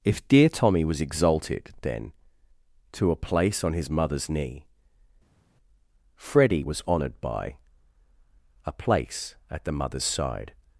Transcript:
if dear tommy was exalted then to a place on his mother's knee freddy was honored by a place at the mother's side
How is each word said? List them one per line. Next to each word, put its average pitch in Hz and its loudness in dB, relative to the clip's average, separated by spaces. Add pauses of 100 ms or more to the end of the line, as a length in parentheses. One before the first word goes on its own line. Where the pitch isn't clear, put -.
if - 0
dear 143 8
tommy 95 2
was 78 0
exalted 78 0
then 55 -8 (840)
to 92 0
a 80 2
place 90 0
on 82 -2
his 82 -4
mother's 73 -2
knee 71 -6 (1500)
freddy 120 4
was 76 -6
honored 73 -2
by 52 -6 (1080)
a 78 -4
place - -4 (140)
at 76 -10
the 82 -4
mother's 67 -4
side 58 -6 (280)